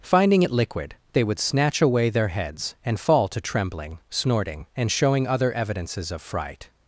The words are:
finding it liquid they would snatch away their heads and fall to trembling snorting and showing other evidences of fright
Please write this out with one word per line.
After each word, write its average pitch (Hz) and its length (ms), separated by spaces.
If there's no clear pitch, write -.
finding 196 400
it 175 100
liquid 117 440
they 123 120
would 107 140
snatch 143 420
away 120 280
their 110 200
heads 80 460
and 110 140
fall 135 300
to - 120
trembling 85 580
snorting 101 580
and 120 140
showing 135 360
other 127 260
evidences 92 580
of 82 100
fright 76 480